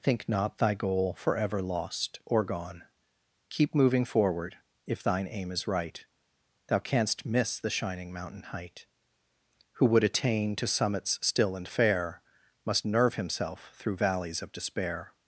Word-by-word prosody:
Think 125 -5 0
not 105 -1 -1
thy 110 -2 +3
goal 95 -2 0
forever 105 -1 -1
lost 90 -2 -3
or 110 -2 +3
gone. 85 -2 -7 0.7
Keep 150 0 +1
moving 130 -3 +5
forward; 95 -7 0 0.3
if - - -4
thine 95 +1 0
aim 95 -2 -7
is 90 - -2
right 85 -5 -3 0.6
Thou - - +2
canst 115 -6 0
miss 120 0 +1
the - - -3
shining 90 -1 -4
mountain 90 -1 -10
height. 85 0 -11 0.9
Who - - +4
would 115 -1 +5
attain 105 -1 +2
to - - -2
summits 100 -2 +2
still 95 -2 +3
and 90 -1 -9
fair, 90 -8 +1 0.4
Must - - +1
nerve 115 +3 +3
himself 90 - -4
through 100 -3 -4
valleys 90 -4 0
of - - -12
despair. - - -4
100 Hz, 150 wpm, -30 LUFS, 90-110 Hz, 0.9 s, moving